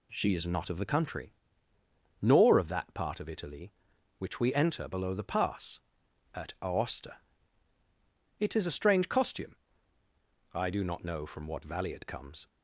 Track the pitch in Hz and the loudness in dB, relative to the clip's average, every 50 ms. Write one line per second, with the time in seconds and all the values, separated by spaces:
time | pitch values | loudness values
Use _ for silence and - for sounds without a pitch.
0 | _ _ - - - 110 95 85 80 87 87 82 78 - 87 87 95 - 139 156 | _ _ -6 0 2 2 2 2 0 0 -2 -2 -2 -4 -4 -4 -2 0 0 0
1 | 165 - - 78 65 - _ _ _ _ _ _ _ _ _ _ _ _ _ _ | 0 0 -4 -10 -10 -12 _ _ _ _ _ _ _ _ _ _ _ _ _ _
2 | _ _ _ _ - 110 135 165 208 247 220 107 85 80 90 87 - - _ - | _ _ _ _ 4 6 8 8 8 8 8 6 4 2 -4 -4 -4 -6 _ -4
3 | 87 76 - - 80 78 80 - - 73 73 71 85 - _ _ _ _ _ _ | -4 -4 -4 -6 -8 -8 -8 -8 -8 -10 -10 -10 -12 -14 _ _ _ _ _ _
4 | _ _ _ _ 95 90 - - 120 127 - 143 151 170 - - 78 71 92 95 | _ _ _ _ -8 -8 -2 0 0 2 4 4 2 2 0 -2 -6 -4 -2 -2
5 | 92 92 95 95 104 - - 214 - 82 - - - - - - _ _ _ _ | -2 -2 -2 -4 -4 -2 0 2 2 2 0 -8 -14 -16 -16 -18 _ _ _ _
6 | _ _ _ _ _ _ - 87 82 - - _ - 92 90 98 120 120 - - | _ _ _ _ _ _ -10 -10 -10 -10 -10 _ -4 0 2 2 2 0 -4 -10
7 | - - - - _ _ _ _ _ _ _ _ _ _ _ _ _ _ _ _ | -10 -14 -16 -18 _ _ _ _ _ _ _ _ _ _ _ _ _ _ _ _
8 | _ _ _ _ _ _ _ _ 214 208 - 226 180 175 - - - 214 196 185 | _ _ _ _ _ _ _ _ -2 0 2 0 0 2 -2 4 4 6 6 6
9 | 180 - - 254 254 - - - - - - _ _ _ _ _ _ _ _ _ | 4 2 2 2 2 2 -2 -6 -8 -10 -12 _ _ _ _ _ _ _ _ _
10 | _ _ _ _ _ _ _ _ _ _ - 87 92 92 90 101 95 90 85 - | _ _ _ _ _ _ _ _ _ _ -4 -2 0 0 0 0 0 -2 -2 -4
11 | - 85 85 78 76 - - 78 76 78 80 71 - 78 82 87 92 85 73 - | -4 -4 -4 -4 -6 -6 -8 -10 -6 -6 -6 -6 -6 -6 -4 -4 -4 -4 -4 -8
12 | - - - 67 67 69 - - - _ _ _ | -10 -12 -12 -10 -12 -14 -14 -16 -16 _ _ _